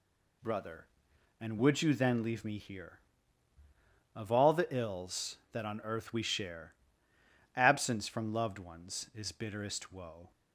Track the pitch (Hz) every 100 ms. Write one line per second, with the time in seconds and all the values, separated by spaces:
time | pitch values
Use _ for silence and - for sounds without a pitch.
0 | _ _ _ _ 113 107 87 80 - _
1 | _ _ _ _ 110 107 135 139 160 127
2 | 127 120 113 113 110 104 - 95 85 -
3 | _ _ _ _ _ - - _ _ _
4 | _ - 104 120 147 160 170 131 113 90
5 | 92 - - - _ 117 107 107 107 113
6 | - 117 107 - 95 82 78 _ _ _
7 | _ _ _ _ _ - 127 143 - 113
8 | - - 110 110 113 95 87 82 90 -
9 | - 110 104 - 110 104 104 - - 92
10 | 85 82 90 _ _